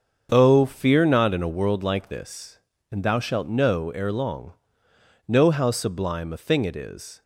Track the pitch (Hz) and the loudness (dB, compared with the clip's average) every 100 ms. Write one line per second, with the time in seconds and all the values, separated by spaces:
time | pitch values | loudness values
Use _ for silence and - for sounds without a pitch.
0 | _ _ _ 120 131 135 135 - 131 143 | _ _ _ 6 8 6 4 0 2 4
1 | 165 127 113 92 85 82 101 101 95 98 | 4 4 2 0 -4 -2 -2 0 -2 -4
2 | - - - - - _ _ _ _ 101 | -6 -12 -12 -18 -20 _ _ _ _ -6
3 | 104 117 - 113 80 117 139 87 80 - | -2 -2 -2 -6 -4 0 2 0 -4 -6
4 | 101 107 131 71 62 _ _ _ _ _ | -6 -4 -6 -8 -14 _ _ _ _ _
5 | _ _ - 120 165 147 123 117 107 90 | _ _ 0 4 4 2 -2 -2 -6 -4
6 | 92 85 82 80 - 156 95 78 58 50 | -4 -4 -8 -10 -2 -2 -2 -6 -14 -14
7 | - - | -18 -20